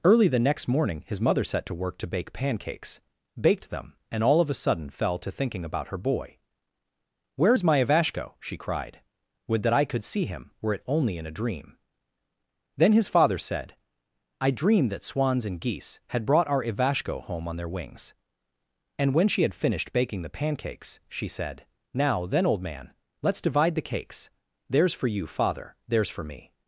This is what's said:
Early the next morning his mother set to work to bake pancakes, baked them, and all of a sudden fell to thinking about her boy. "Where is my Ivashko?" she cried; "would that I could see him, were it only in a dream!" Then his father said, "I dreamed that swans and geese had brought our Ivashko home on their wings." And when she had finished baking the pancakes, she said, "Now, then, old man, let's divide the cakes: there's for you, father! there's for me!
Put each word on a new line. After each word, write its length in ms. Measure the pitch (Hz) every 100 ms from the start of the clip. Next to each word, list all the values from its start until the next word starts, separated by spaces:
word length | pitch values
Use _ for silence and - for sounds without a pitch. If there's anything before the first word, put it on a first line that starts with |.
Early 240 | 170 233 190
the 120 | 123
next 280 | 123 147 -
morning 360 | 135 131 80
his 160 | - 98
mother 220 | 120 165
set 220 | 104 90 -
to 80 |
work 240 | 85 92 -
to 80 | 87
bake 260 | 92 -
pancakes, 680 | - 139 113 - 60 - - _ _ _ -
baked 300 | 131 202 -
them, 260 | 73 64 _ _
and 140 | 110
all 180 | 113 156
of 80 | 147
a 60 |
sudden 340 | 139 - 92 73
fell 300 | - 104 87
to 120 | 101
thinking 320 | - 135 95
about 260 | 82 80 73
her 80 | -
boy. 400 | 120 110 65 _ _ _ _ _ _ _ _ _ _
"Where 180 | - 180
is 140 | 240
my 180 | 175 143
Ivashko?" 520 | 120 156 160 - 58 _
she 180 | - 78
cried; 440 | - 80 58 - _ _ _ _ -
"would 140 | 113
that 100 | 113
I 100 | 120
could 220 | 147 120
see 200 | - 214
him, 260 | 131 78 - _
were 120 | 110
it 120 | 101 -
only 300 | 156 127 87
in 100 | 80
a 80 |
dream!" 440 | 80 117 80 - _ _ _ _ _ _ _ _ _ _ -
Then 160 | 180
his 160 | 220 208
father 280 | 175 143 92
said, 380 | - 82 65 _ _ _ _ _ _ _
"I 120 | 135
dreamed 380 | 127 175 220 123
that 100 | 95
swans 420 | - 135 135 127
and 140 | 104 87
geese 400 | 127 78 - - _
had 180 | 123
brought 220 | 113 151 160
our 160 | 139
Ivashko 600 | 120 104 131 139 - 69
home 260 | - 85 85
on 80 | 85
their 120 | 85
wings." 440 | 90 65 - - _ _ _ _ _ _ _ _ -
And 160 | 139
when 140 | 139 202
she 160 | -
had 120 | 127
finished 360 | - 139 90 -
baking 300 | 123 127 98
the 160 | 82 -
pancakes, 640 | 151 151 - 64 - - _
she 180 | - 98
said, 400 | - 76 67 _ _ _
"Now, 320 | 123 143 101
then, 220 | 90 139 185
old 160 | 101
man, 300 | 90 69 64 _ _ _
let's 200 | 165 196
divide 340 | 156 135 165
the 140 | 156 -
cakes: 400 | 95 - - - _ _ _ _
there's 240 | 131 175
for 160 | - 123
you, 180 | 104 78
father! 480 | - 110 87 - _ -
there's 200 | 113 101
for 140 | -
me! 300 | 76 69 - _